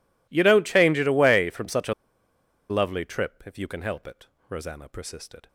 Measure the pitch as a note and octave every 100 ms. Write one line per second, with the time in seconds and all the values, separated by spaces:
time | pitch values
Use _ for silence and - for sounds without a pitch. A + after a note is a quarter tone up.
0 | _ _ _ D3+ F#3 G#3+ - G3 E3+ D3
1 | C#3+ C3+ C3+ A2 F2 - G2+ B2 - A2+
2 | _ _ _ _ _ _ _ G#2 F#2+ F#2
3 | E2+ - F#2 _ - - F#2 E2+ F#2 F2
4 | - - _ _ _ F2 D#2+ D2+ C#2 -
5 | - D#2 - D#2 _